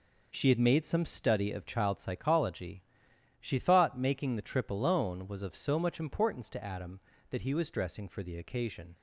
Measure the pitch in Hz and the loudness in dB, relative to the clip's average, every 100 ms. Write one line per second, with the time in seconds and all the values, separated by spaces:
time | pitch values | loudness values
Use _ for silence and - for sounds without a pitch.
0 | _ _ _ - 135 117 120 143 - 170 | _ _ _ 2 4 6 6 4 4 0
1 | 170 - 131 107 101 98 - 120 104 98 | 0 0 2 2 2 -2 -4 0 0 0
2 | - 92 - 165 107 85 87 90 _ _ | -4 -4 2 2 2 -4 -10 -12 _ _
3 | _ _ _ _ - 127 - 185 151 131 | _ _ _ _ -2 0 6 6 6 2
4 | 131 135 139 113 - 135 - 101 135 180 | 0 0 -2 -2 0 -2 0 0 2 2
5 | 104 90 95 101 95 - - 156 175 - | 0 -4 -6 -6 -6 -4 -2 0 0 -2
6 | 156 - 220 160 - 113 104 92 87 95 | -6 0 0 -2 -8 -8 -6 -6 -8 -12
7 | _ _ _ 123 123 147 156 - 90 - | _ _ _ -4 -2 -2 -2 -2 -2 -4
8 | 101 - 90 85 - 123 117 - 85 85 | -8 -8 -6 -8 -6 -4 -4 -6 -14 -16